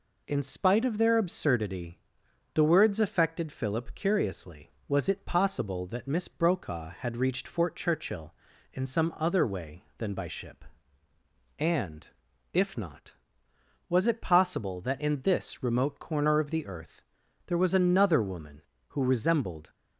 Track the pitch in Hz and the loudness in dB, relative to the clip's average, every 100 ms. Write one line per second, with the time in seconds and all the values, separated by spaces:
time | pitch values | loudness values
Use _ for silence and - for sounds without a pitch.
0 | _ _ - 143 143 - 185 208 247 208 | _ _ -4 -2 -2 0 2 2 0 2
1 | 226 226 185 - 151 120 104 92 85 85 | 2 2 0 0 2 2 0 -4 -8 -12
2 | _ _ _ _ _ - 151 175 214 202 | _ _ _ _ _ 2 4 6 6 2
3 | 214 - 165 - 160 - 110 107 - - | 0 2 0 -2 -8 -4 -2 -2 -4 -4
4 | 196 208 104 85 - 76 - _ - 143 | 0 2 0 -4 -12 -14 -18 _ -2 0
5 | 135 196 - 175 190 - 104 90 92 117 | 2 -2 0 0 2 -2 -4 -4 -4 -6
6 | 139 160 - _ 170 185 - 85 80 - | -4 -4 -4 _ 2 2 -4 -6 -8 -6
7 | 120 117 131 131 - - 170 - - 160 | -6 0 -2 -2 -6 -2 -2 -2 -2 -2
8 | - 87 78 _ _ - _ - 131 170 | -4 -8 -10 _ _ -20 _ -6 -2 0
9 | 165 - 160 180 123 98 76 80 _ _ | 0 0 0 2 0 -2 -8 -14 _ _
10 | 107 95 87 - 80 - - - _ _ | -4 -4 -6 -8 -12 -16 -20 -20 _ _
11 | _ _ _ _ _ - 160 160 92 76 | _ _ _ _ _ -4 -2 0 -2 -8
12 | - _ _ _ _ 170 196 - 87 69 | -18 _ _ _ _ -2 0 -4 -8 -12
13 | - _ _ _ _ _ _ _ _ 175 | -20 _ _ _ _ _ _ _ _ 0
14 | 202 226 - 180 190 135 98 90 104 135 | 2 -2 4 4 4 -2 -4 -4 -4 -2
15 | 151 143 156 175 - - 123 120 139 - | -2 0 2 0 -2 -4 0 2 0 -4
16 | - 151 147 151 143 160 101 87 80 - | -4 0 2 2 0 -4 -4 -10 -12 -20
17 | _ _ _ _ - 175 180 185 180 180 | _ _ _ _ -4 0 2 4 4 4
18 | 196 151 101 87 76 73 _ _ _ 143 | 4 4 2 -6 -10 -16 _ _ _ -2
19 | 127 123 131 165 98 80 - _ _ | 2 2 2 2 0 -6 -14 _ _